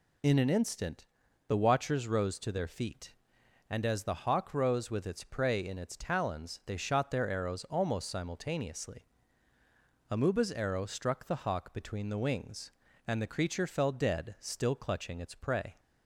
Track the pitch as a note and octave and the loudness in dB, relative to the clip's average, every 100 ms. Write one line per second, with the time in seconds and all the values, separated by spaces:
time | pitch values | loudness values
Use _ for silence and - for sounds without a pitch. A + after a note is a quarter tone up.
0 | _ _ C#3+ C#3+ B2+ G3 A#3 - F2 D#2+ | _ _ 6 6 6 4 2 -2 -4 -4
1 | - _ _ _ _ G#2 A2 B2+ - C#3+ | -16 _ _ _ _ 4 6 6 4 -2
2 | A#2 A2 G2 - - F#2+ E2 - A#2 - | 2 2 2 -2 -4 -4 -4 -4 -6 -6
3 | - _ _ _ _ _ _ A2 A2+ G#2+ | -18 _ _ _ _ _ _ -2 0 0
4 | G#2 F2 - D#3 - C#3+ B2+ B2 A2 G#2+ | -2 -2 0 0 0 0 2 2 0 -4
5 | F2+ E2+ - - C3 G#2+ F#2 F#2 F2 - | -4 -8 -10 0 2 2 0 -6 -8 -10
6 | - F3+ C#3+ D#2 E2 - - F#2+ - C#3 | -4 -2 -2 -4 -8 -10 -6 -6 0 0
7 | C#3 B2+ G#2+ F#2+ F2+ F2+ - D#3 F#3 G2+ | 2 0 0 0 -2 -4 -4 0 0 0
8 | - F#2+ F2 E2+ - E3 F2+ D2+ - - | -2 -6 -6 -6 -6 -4 -6 -8 -12 -14
9 | _ _ _ _ _ _ _ _ _ _ | _ _ _ _ _ _ _ _ _ _
10 | _ G#2+ D3+ G3+ G#3+ A#2+ G2+ F#2 G2+ - | _ 2 4 4 2 0 0 0 -2 -2
11 | B2 C3 - D#3 A2 F#2 - - - G#2 | -2 -2 -4 -2 0 -2 -4 -10 -6 -6
12 | G#2 G#2 C3 A2 - G#2 - _ _ _ | -4 0 0 -2 -6 -12 -14 _ _ _
13 | - A2+ G#2+ - E3 - F3+ - C#3 C3 | -4 -2 -2 0 0 0 -2 2 0 2
14 | C3 E2 E2 - - - A#2+ C3+ - F#2 | 0 0 -4 -12 -10 -2 0 0 -2 -4
15 | - F2 F2 - - A#2+ - - _ _ | -4 -8 -8 -8 -2 -2 -2 -14 _ _